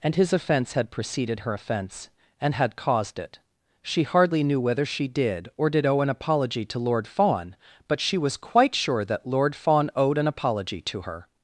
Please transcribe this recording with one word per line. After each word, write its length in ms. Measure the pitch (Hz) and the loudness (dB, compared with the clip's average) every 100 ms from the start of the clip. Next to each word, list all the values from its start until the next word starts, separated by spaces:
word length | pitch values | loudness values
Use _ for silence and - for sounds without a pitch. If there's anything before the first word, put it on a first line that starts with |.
And 120 | 156 | 0
his 180 | 160 185 | 2 2
offence 400 | 180 - 143 123 | 2 2 0 2
had 180 | 139 113 | -2 -2
preceded 500 | - 110 - 117 113 | -6 -6 -4 -2 -2
her 120 | 120 | -4
offence, 560 | 104 - 110 95 - - _ _ _ | -6 -4 -4 -4 -12 -18 _ _ _
and 160 | 147 | -2
had 200 | 135 127 | 2 0
caused 440 | - - 117 104 - | 0 0 0 0 -8
it! 200 | 82 - _ _ _ _ | -12 -16 _ _ _ _
She 200 | - - | -4 -2
hardly 400 | 147 180 180 165 | 2 4 4 2
knew 180 | 143 139 | 2 2
whether 240 | 120 120 | 2 0
she 220 | 143 - 139 | -2 -4 -4
did 420 | 143 120 87 90 - | 0 0 -2 -8 -2
or 120 | 156 | 0
did 160 | 151 | 2
owe 160 | 143 139 | 2 2
an 80 | 139 | 0
apology 560 | 131 - 151 127 120 | -2 0 0 0 -4
to 140 | 107 123 | -6 -4
Lord 280 | 120 117 110 | 0 0 -2
Fawn, 480 | - 202 101 87 - - - - | 2 2 2 -4 -18 -20 -20 -4
but 120 | 147 | -2
she 180 | - 190 | 0 0
was 200 | 143 - | 0 -4
quite 380 | - 233 262 | 0 4 4
sure 280 | - - 120 | 2 -2 -2
that 200 | 101 107 | -2 -4
Lord 300 | 123 131 143 | -2 0 0
Fawn 340 | 143 - 151 147 | 0 2 2 2
owed 220 | - 139 147 | 0 0 2
an 100 | 151 | -2
apology 540 | - 135 104 98 98 | 0 -2 -2 -4 -6
to 200 | - 101 | -8 -8
her. 280 | 87 85 - _ | -8 -12 -14 _